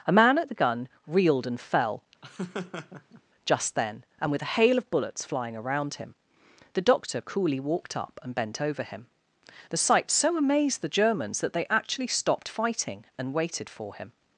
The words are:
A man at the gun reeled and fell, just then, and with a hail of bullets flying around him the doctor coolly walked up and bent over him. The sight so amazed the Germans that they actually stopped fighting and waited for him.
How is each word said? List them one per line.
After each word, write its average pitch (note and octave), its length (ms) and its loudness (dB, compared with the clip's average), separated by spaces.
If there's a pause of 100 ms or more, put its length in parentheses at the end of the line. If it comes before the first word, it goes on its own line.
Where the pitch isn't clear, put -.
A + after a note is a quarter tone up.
A - 40 2
man A#3 280 6
at D#4+ 100 -4
the - 60 -8
gun B2 320 0 (180)
reeled D3+ 400 4
and A#2+ 140 -4
fell, A#2+ 440 0 (1400)
just - 300 0
then, A2+ 280 -2 (160)
and D3+ 120 0
with C#3+ 100 -2
a - 140 -4
hail B3 220 6
of B3 120 -4
bullets B2 340 -2
flying A#2 340 -6
around C#3 380 -4
him - 200 -12 (600)
the F#3 80 0
doctor F#3 380 2
coolly D#3 400 -2
walked C#3+ 380 -4
up - 240 -8
and B2+ 120 -8
bent A2+ 280 -4
over D3 200 -4
him. A2 240 -10 (640)
The - 80 -4
sight - 340 2
so - 260 2
amazed C#4+ 440 2
the D#3+ 80 -4
Germans G3 520 0
that - 120 -2
they E3+ 140 -2
actually A3 380 -2
stopped - 420 0
fighting A3 580 -4 (120)
and C3 160 -4
waited D#3+ 340 -4
for G2+ 280 -12
him. G2+ 160 -12 (260)